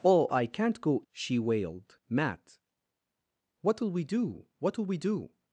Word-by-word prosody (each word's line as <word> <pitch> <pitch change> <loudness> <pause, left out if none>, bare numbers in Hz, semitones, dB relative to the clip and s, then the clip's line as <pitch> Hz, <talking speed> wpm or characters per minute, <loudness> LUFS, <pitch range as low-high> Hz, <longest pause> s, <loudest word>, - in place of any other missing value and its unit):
"Oh, 185 -1 +8
I 125 -2 +4
can't 220 - 0
go!" 150 -4 +2
she 125 - -1
wailed. 105 -6 -1
"Matt! - - -1 1.0
What'll 215 +2 +2
we 175 -1 -1
do? 220 +3 -2
What'll 200 - 0
we 190 -2 -1
do?" 200 +6 -2
180 Hz, 140 wpm, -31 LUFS, -, 1.0 s, Oh